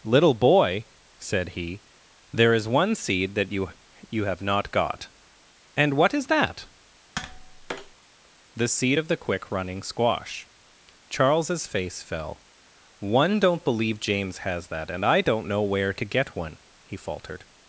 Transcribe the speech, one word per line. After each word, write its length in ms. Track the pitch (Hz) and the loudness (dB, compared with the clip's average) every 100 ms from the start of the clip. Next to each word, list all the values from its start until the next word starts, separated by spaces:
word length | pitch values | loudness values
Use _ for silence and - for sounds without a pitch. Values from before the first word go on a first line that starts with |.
''Little 340 | 107 127 170 113 | 4 6 6 6
boy/' 480 | 127 190 113 95 - - _ - | 4 6 4 -2 -8 -20 _ -18
said 300 | - 98 87 | -4 -2 -2
he, 320 | 90 85 95 - - _ _ - | -6 -8 -8 -14 -20 _ _ -8
there 220 | 107 117 | 4 4
is 120 | 113 107 | 4 2
one 280 | 131 196 | 0 2
seed 400 | 226 - 95 95 | -2 -2 0 0
that 160 | 101 98 | -2 -2
you 200 | 98 92 - - - - | -2 -6 -8 -20 -20 -8
you 160 | 110 | -4
have 160 | 101 87 | -2 -2
not 300 | 98 101 - | 0 0 0
got." 380 | 98 82 - - - - _ _ _ _ - | 0 0 -4 -12 -18 -20 _ _ _ _ 0
'And 160 | 147 | 0
what 220 | 139 185 | 4 2
is 100 | 285 | 2
that?" 400 | 254 311 - - - - _ _ _ - - - - - - - - - _ _ - _ _ | 0 0 0 -4 -16 -20 _ _ _ -12 -12 -16 -18 -20 -14 -14 -14 -20 _ _ -20 _ _
'The 140 | 110 120 | -4 -2
seed 320 | - 127 147 | 2 2 2
of 100 | 160 | 0
the 80 | 165 | -4
quick 340 | - 95 - | 0 -4 -2
running 320 | 98 92 95 | -4 -4 -6
squash." 640 | - - 120 87 - - - _ _ _ - - _ | -8 0 2 2 -4 -14 -16 _ _ _ -20 -20 _
Charles's 580 | - 135 156 160 175 - | 2 4 4 0 -4 -2
face 360 | 101 90 - | -4 -4 -8
fell. 400 | - 82 78 - _ _ _ _ - _ | -8 -8 -6 -12 _ _ _ _ -20 _
One 420 | 101 120 165 208 | 0 2 4 4
don't 240 | 185 170 | 2 2
believe 340 | - 113 113 104 | 0 0 0 -2
James 400 | - 101 98 - | -2 0 -2 -6
has 300 | 98 87 80 | -6 -6 -6
that, 220 | 80 80 | -8 -6
and 160 | 87 104 | -2 2
I 160 | 170 | 2
don't 260 | 175 110 87 | 2 0 0
know 140 | 101 | -2
where 320 | 104 98 98 | 0 0 0
to 100 | 98 | -2
get 320 | 107 127 135 - | -2 -2 -2 -6
one," 220 | 80 73 - - | -8 -10 -20 -20
he 140 | - 98 | -14 -10
faltered. 480 | - 76 - 80 - _ | -8 -10 -12 -14 -16 _